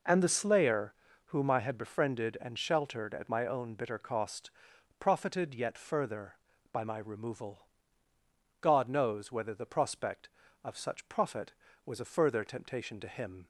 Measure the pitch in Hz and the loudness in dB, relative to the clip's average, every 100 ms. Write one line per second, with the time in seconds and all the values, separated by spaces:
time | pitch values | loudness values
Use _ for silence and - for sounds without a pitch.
0 | - 180 175 - 202 208 139 107 104 _ | 6 6 6 2 4 6 6 4 0 _
1 | _ _ _ 143 139 127 113 113 117 - | _ _ _ 0 2 2 2 -4 -4 2
2 | 143 117 113 110 123 117 - 160 143 - | 2 2 -2 -4 -10 -6 0 0 0 -6
3 | 107 - - 113 120 127 120 107 120 113 | -6 -8 -2 -2 0 -2 -6 -8 -6 -6
4 | - 113 104 - - _ - - _ _ | -2 -2 -2 -6 -16 _ -20 -20 _ _
5 | 196 185 190 185 165 120 120 - - 151 | 2 2 0 -2 -4 -2 -4 -4 -4 -2
6 | 127 107 98 - _ _ _ 120 110 110 | -2 -6 -10 -18 _ _ _ -6 -4 -6
7 | 107 104 117 110 104 98 _ _ _ _ | -8 -8 -8 -6 -10 -12 _ _ _ _
8 | _ _ _ _ _ _ 160 143 120 143 | _ _ _ _ _ _ 6 6 6 2
9 | 123 104 101 117 107 104 120 160 135 - | 2 0 -4 -4 -4 -6 -2 0 0 0
10 | 107 92 - _ - _ 120 - - - | -4 -4 -12 _ -20 _ -12 -8 -8 -8
11 | - - 190 117 - _ _ _ - 113 | -4 0 0 -2 -8 _ _ _ -12 -10
12 | 120 - 151 117 101 131 - 127 - 107 | -4 2 4 2 -4 -8 -6 -8 -8 -12
13 | 101 - 107 92 | -12 -8 -8 -8